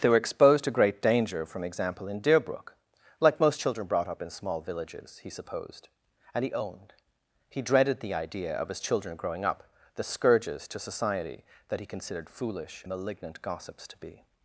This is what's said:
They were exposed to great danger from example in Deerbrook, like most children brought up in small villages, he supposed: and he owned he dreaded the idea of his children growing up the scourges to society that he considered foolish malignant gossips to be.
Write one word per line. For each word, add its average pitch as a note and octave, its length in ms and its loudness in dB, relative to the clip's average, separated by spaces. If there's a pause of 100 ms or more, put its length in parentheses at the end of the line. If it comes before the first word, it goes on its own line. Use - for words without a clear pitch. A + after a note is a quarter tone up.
They B2 80 6
were A#2 80 8
exposed C#3+ 460 6
to C3+ 80 -2
great G#2+ 280 4
danger G#2+ 460 2
from F2+ 180 -8
example F2+ 440 -4
in G#2 140 -6
Deerbrook, C#3+ 520 2 (460)
like D#3 200 4
most D3+ 200 4
children A2+ 260 -2
brought F2 220 0
up F2 120 -8
in E2+ 120 -8
small F2+ 280 -4
villages, E2 640 -10
he - 80 -12
supposed: - 600 -12 (440)
and A#2+ 100 0
he C3+ 120 -4
owned G2+ 380 -8 (580)
he C3+ 100 -6
dreaded C3+ 380 4
the F#2+ 160 -4
idea E2 400 -4
of E2 140 -4
his F#2 100 -6
children F#2+ 360 -2
growing F2 300 -6
up - 240 -2 (280)
the A2 60 -6
scourges A2 680 2
to G#2 100 -8
society F#2+ 640 -4 (260)
that G#2 120 -4
he G2+ 120 -12
considered F2+ 380 -8
foolish F#2+ 560 -8
malignant F#2 560 -8
gossips - 420 -10
to - 120 -20
be. - 280 -16 (180)